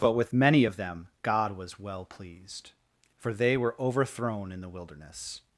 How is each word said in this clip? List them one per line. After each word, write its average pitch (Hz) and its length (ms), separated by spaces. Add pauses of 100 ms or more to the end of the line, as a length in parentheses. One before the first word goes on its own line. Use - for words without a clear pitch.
But 117 120
with 117 200
many 135 320
of 101 140
them 87 320 (140)
God 107 340
was 92 200
well 98 280
pleased; 92 640 (480)
for 120 140
they 123 240
were 120 220
overthrown 120 760
in 92 80
the 92 80
wilderness. 80 720 (160)